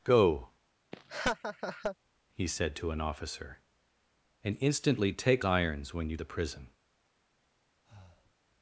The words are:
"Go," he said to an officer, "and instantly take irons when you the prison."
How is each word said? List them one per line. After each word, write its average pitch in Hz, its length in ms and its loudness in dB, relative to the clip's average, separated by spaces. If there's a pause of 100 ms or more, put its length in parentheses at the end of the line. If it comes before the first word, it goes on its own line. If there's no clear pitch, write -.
"Go," 95 460 6 (1800)
he 95 120 -2
said 80 300 -2
to 82 140 -4
an 78 100 -4
officer, - 600 -8 (840)
"and 104 160 -2
instantly 127 540 2
take - 300 2
irons 85 500 0
when 82 140 -4
you 80 100 -4
the 80 80 -6
prison." 76 420 -8 (1900)